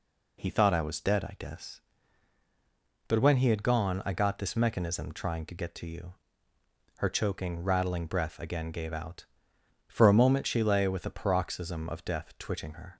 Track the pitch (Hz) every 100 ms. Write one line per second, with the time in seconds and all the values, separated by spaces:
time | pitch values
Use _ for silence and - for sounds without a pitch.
0 | _ _ _ - 95 - 104 87 78 -
1 | - 101 87 - 76 80 - - _ _
2 | _ _ _ _ _ _ _ _ _ _
3 | _ 110 131 131 131 107 123 120 98 92
4 | - 90 101 - 95 113 117 101 85 85
5 | 80 - 92 82 78 87 85 - 85 82
6 | 82 - _ _ _ _ _ _ _ -
7 | 98 - 104 95 90 85 90 92 92 90
8 | 80 95 80 - 78 85 82 80 80 80
9 | 82 - - _ _ _ _ _ _ -
10 | 107 104 131 135 - 120 107 101 98 92
11 | 101 - 101 92 90 - 85 82 80 82
12 | - 80 - - - - 78 80 80